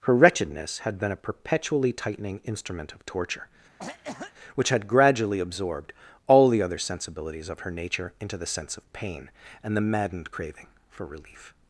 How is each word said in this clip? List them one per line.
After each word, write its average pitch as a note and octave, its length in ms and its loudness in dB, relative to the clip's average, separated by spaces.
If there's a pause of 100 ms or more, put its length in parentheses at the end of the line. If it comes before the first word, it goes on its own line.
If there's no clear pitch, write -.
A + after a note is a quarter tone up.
Her B2+ 100 6
wretchedness D#2 640 4
had G#2+ 180 -4
been G2+ 140 -2
a - 160 -8
perpetually C3+ 640 0
tightening G2+ 540 -6
instrument F2 480 -8
of - 120 -20
torture, - 420 -6 (1080)
which C3 140 0
had G#2+ 180 0
gradually A#2 500 6
absorbed F2 540 -6 (340)
all C3+ 220 10
the A#2 140 4
other F2 160 -2
sensibilities D#2+ 720 -8
of D#2+ 100 -8
her F#2 120 -8
nature F2 480 -6
into G2+ 180 -8
the E2+ 80 -8
sense - 320 -8
of - 160 -20
pain D#2+ 360 -10 (320)
and G#2+ 140 -2
the G#2+ 60 2
maddened G2+ 500 -2
craving - 380 -10 (240)
for - 140 -10
relief. - 500 -18 (140)